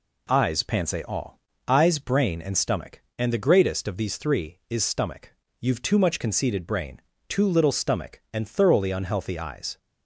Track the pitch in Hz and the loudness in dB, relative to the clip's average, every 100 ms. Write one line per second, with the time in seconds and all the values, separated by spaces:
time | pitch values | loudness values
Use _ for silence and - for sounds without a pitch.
0 | _ _ - 135 101 80 - 101 85 87 | _ _ 0 2 2 -2 -2 -2 -2 -4
1 | - 95 - _ _ _ - 135 170 156 | -6 -8 -8 _ _ _ 0 4 4 2
2 | - 131 117 82 92 98 - 95 - - | 0 0 0 -2 -4 -4 -2 -4 -4 -20
3 | _ - 123 117 120 190 131 76 - 92 | _ -4 -2 0 4 6 6 0 -6 -4
4 | 107 - 151 127 78 _ _ 120 - - | -4 -4 -2 -2 -2 _ _ -4 -2 -2
5 | 101 65 - _ _ _ 123 120 - 208 | -4 -6 -18 _ _ _ -2 -2 2 4
6 | 185 - 113 - 131 101 85 104 71 62 | 4 2 -2 0 0 -2 -2 -4 -4 -12
7 | _ _ _ - 202 165 151 - - 107 | _ _ _ 0 2 4 2 0 -2 -2
8 | - - _ 110 110 - 196 120 95 92 | -4 -16 _ -6 -4 2 4 4 2 -2
9 | 92 101 - 82 80 50 - - _ _ | -2 -4 -2 -6 -6 -8 -12 -12 _ _